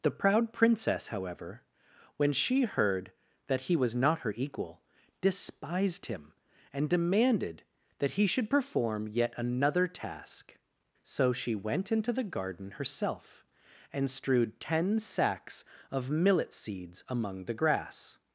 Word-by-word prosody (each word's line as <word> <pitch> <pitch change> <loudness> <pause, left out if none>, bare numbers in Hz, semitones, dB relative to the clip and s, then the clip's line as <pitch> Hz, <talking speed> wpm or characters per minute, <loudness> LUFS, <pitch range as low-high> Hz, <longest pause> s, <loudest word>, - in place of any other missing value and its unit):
The - - +4
proud 220 +3 +3
Princess, 230 -1 +3
however, 95 -5 -7 0.6
when 145 0 +3
she 255 - +3
heard 95 - +1 0.4
that 130 -1 +1
he 170 +7 +1
was 125 -6 +1
not 145 +6 +4
her 110 -8 -2
equal, 135 +5 -5 0.4
despised 185 0 0
him, 80 -9 -8 0.4
and 145 +2 -1
demanded 180 - +3 0.4
that 140 - +1
he 205 - +3
should 215 +3 +1
perform 115 - +1
yet 120 +2 0
another 140 +9 +2
task. 180 - -10 0.5
So 130 -2 +2
she 120 -1 -2
went 110 - -2
into 220 +2 +2
the 260 +2 -1
garden 95 - -6
herself, - - -4 0.5
and 135 -1 -1
strewed 130 -4 +1
ten 180 +7 +1
sacks 220 - -1 0.3
of 135 -1 -3
millet 175 +4 +3
seeds 90 -4 -8
among 100 -7 -4
the 115 - -3
grass. 155 +7 0
140 Hz, 135 wpm, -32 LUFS, -, 0.6 s, The